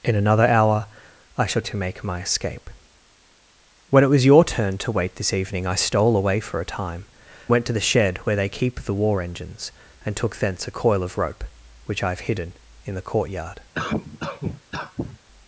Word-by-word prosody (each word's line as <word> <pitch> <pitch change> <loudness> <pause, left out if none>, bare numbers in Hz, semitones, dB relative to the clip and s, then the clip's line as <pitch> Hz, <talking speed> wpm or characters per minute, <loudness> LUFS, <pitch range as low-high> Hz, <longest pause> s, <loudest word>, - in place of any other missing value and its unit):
In 120 - +1
another 110 +3 +5
hour 110 -2 +4 0.5
I - - +2
shall - - 0
to - - -6
make 95 -2 -6
my 90 - -5
escape. - - -3 1.2
When 135 0 +9
it 140 - +4
was 140 -2 +5
your 145 +5 +10
turn 100 - -2
to 115 - -3
wait 90 -4 -2
this - - 0
evening 95 -1 -3
I 90 - -1
stole 105 +3 +4
away 100 +1 +1
for 110 - -6
a - - -5
time, 90 -1 -8 0.5
went 120 0 +4
to 120 - -1
the 110 -4 0
shed 100 -7 +4
where 105 - 0
they 100 -1 0
keep 125 +5 -3
the 100 - -4
war 105 -1 +1
engines 85 0 -9 0.3
and 105 -1 -5
took 115 -3 -2
thence 95 -4 -3
a - - -8
coil 95 -3 +1
of 90 +1 -7
rope, - - -3 0.4
which - - -4
I - - +1
have 90 - -5
hidden 90 -6 -5 0.3
in 100 - -8
the 90 - -6
courtyard. - - -5
100 Hz, 185 wpm, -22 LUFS, 95-115 Hz, 1.2 s, your